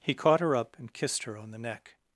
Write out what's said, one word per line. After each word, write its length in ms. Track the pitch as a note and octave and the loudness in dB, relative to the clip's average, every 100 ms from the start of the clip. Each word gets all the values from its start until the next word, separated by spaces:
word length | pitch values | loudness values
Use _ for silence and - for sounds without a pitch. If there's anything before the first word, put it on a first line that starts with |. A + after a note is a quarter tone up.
He 120 | - | -2
caught 240 | C3+ D#3+ D#3+ | 2 4 6
her 160 | E3+ | 4
up 220 | B2+ A2+ - | 2 0 -10
and 120 | A#2+ | -16
kissed 320 | - C#3+ - | -6 -4 -2
her 140 | - G#2+ | -6 -10
on 140 | A2 | -12
the 80 | A2 | -10
neck. 360 | A#2 G#2 - _ _ | -8 -8 -14 _ _